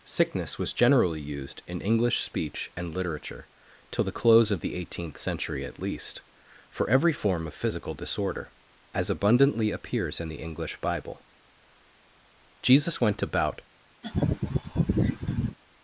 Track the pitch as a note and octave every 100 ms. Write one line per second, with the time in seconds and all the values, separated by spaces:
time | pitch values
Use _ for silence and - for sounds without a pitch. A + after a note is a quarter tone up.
0 | - - B2 F#2+ E2 - F2+ - A#2+ C#3
1 | F#2 D#2+ C#2+ C#2+ C2+ - - F2 G2+ A2+
2 | A#2+ - - G2 D2+ - - - F2 E2
3 | F2+ D2+ - B1 - _ - - _ -
4 | F#2+ - A#2 A2+ A2 F#2+ F2+ F2+ E2+ -
5 | E2+ - - E2+ - C#2+ C2+ - F#2+ D#2
6 | - - _ _ - - - - - C3
7 | E3 C#3+ G#2 F2 D#2+ - F#2 E2+ - D2+
8 | F2 - G2 - - _ _ _ _ -
9 | G2 E2 G2+ A#2+ C#3 A#2 G#2+ F2+ - A#2+
10 | E2 - E2 D#2 E2 D#2 - - E2+ E2+
11 | - - _ _ _ _ _ _ _ _
12 | _ _ _ _ _ _ - C#3 D#3 -
13 | A2 G#2 E2 E2+ D#2 - - _ _ _
14 | A3+ - - - - - - - - -
15 | - - - - - - _ _